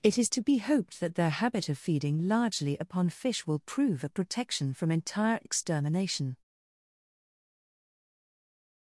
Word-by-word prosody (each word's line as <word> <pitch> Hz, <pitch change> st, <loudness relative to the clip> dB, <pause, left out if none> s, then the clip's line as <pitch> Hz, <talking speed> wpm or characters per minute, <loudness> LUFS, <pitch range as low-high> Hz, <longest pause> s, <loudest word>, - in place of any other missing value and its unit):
It 215 Hz, +1 st, +6 dB
is 235 Hz, -3 st, +4 dB
to 255 Hz, -, +2 dB
be 275 Hz, +5 st, +4 dB
hoped 250 Hz, -, 0 dB
that 175 Hz, -1 st, -2 dB
their 170 Hz, -1 st, +2 dB
habit 205 Hz, 0 st, 0 dB
of 145 Hz, -, -1 dB
feeding 150 Hz, +2 st, 0 dB
largely 200 Hz, -10 st, +2 dB
upon 180 Hz, +3 st, 0 dB
fish 235 Hz, +7 st, -3 dB
will 155 Hz, -1 st, -1 dB
prove 215 Hz, -, 0 dB
a 145 Hz, -, -3 dB
protection 180 Hz, -, -2 dB
from 160 Hz, +6 st, -2 dB
entire 210 Hz, +7 st, +1 dB
extermination. 155 Hz, -4 st, -1 dB
175 Hz, 135 wpm, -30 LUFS, 155-220 Hz, -, It